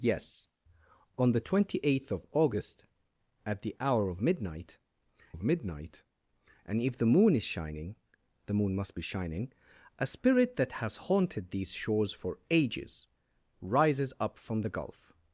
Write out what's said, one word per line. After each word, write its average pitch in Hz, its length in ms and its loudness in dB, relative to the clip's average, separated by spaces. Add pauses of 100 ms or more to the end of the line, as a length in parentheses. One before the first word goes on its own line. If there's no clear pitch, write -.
"Yes. - 440 -2 (720)
On 127 120 6
the 117 100 2
twenty - 420 0
eighth 139 280 0
of 92 200 -4
August, 139 560 0 (580)
at 104 160 -4
the - 180 -6
hour 120 300 2
of 90 100 -6
midnight 104 600 -4 (520)
of 82 100 -14
midnight, 101 640 -4 (600)
and 110 160 -2
if 127 160 -4
the 117 80 0
moon 170 300 6
is 110 80 0
shining, 78 520 -6 (520)
the 104 60 -2
moon 101 200 2
must 98 220 -4
be 85 80 -6
shining, 92 500 -6 (460)
a 135 80 0
spirit 247 480 4
that - 160 0 (100)
has - 240 -4
haunted 185 460 0
these 95 200 -4
shores 107 400 0
for - 280 -8 (100)
ages - 560 0 (560)
rises 135 580 2
up 107 200 -4
from 110 220 -4
the 107 80 -4
Gulf. - 440 -10 (200)